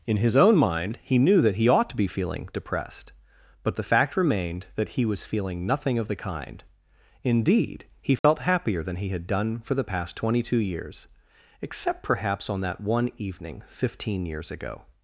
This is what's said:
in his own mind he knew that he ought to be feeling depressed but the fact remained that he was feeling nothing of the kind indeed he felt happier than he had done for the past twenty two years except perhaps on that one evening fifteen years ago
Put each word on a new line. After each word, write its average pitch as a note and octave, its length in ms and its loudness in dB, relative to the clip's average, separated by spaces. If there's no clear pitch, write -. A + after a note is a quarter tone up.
in A2 100 2
his A2 180 2
own F#3+ 200 6
mind F#2 480 2
he B2+ 160 2
knew E3+ 220 6
that G#2 160 4
he A2 100 4
ought F#3 240 4
to - 40 -12
be G#2 120 2
feeling F2 460 -4
depressed - 580 -6
but G#2 140 -2
the G#2 100 -4
fact B2+ 320 2
remained F#2+ 560 0
that - 240 -2
he B2 80 2
was G#2 220 -2
feeling F#2+ 400 -4
nothing B2 320 0
of G#2+ 100 -4
the G2+ 80 -4
kind D#2 480 -8
indeed B2 640 2
he C#3 160 2
felt D3+ 220 4
happier A#2+ 440 0
than F2 140 -4
he G2 140 -6
had F2+ 180 -6
done A2 320 -2
for C3 140 -6
the B2+ 100 -2
past F2+ 320 -6
twenty A#2 260 0
two A#2 180 0
years E2 480 -6
except - 420 -4
perhaps G2 460 -2
on F#2+ 140 -2
that F#2 180 -4
one A#2 380 0
evening F2 500 -8
fifteen - 560 -4
years D#2 260 -6
ago C2 360 -10